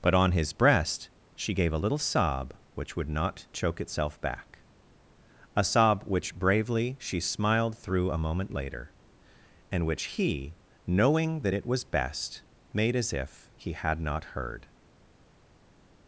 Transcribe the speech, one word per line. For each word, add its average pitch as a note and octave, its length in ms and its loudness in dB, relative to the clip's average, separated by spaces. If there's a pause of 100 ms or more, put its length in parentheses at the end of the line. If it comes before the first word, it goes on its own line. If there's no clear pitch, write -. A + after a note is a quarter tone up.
But F2 120 4
on F#2 180 6
his E2 220 0
breast A#2+ 560 2 (260)
she - 180 -6
gave E2+ 200 2
a D#2+ 40 0
little G#2+ 200 0
sob C#2+ 560 -2 (200)
which - 220 -8
would D2+ 140 -4
not D#2 440 -2
choke - 280 -2
itself - 400 -4
back, - 380 -8 (960)
a G#2 80 4
sob A2 420 4
which F#2+ 300 0
bravely A2 640 2
she - 200 -4
smiled A2 580 0
through F2+ 340 0
a D2 60 -2
moment E2 360 -2
later, C2+ 400 -8 (760)
and F2 140 2
which D#2+ 180 0
he D#2+ 520 -2 (320)
knowing D3+ 540 2
that G2 140 2
it G2+ 120 -4
was B2+ 180 -2
best - 600 -4 (300)
made A2+ 220 2
as A#2+ 160 -2
if - 440 -6
he - 180 -8
had D#2+ 260 -2
not D#2 240 -2
heard. A#1 440 -10 (1400)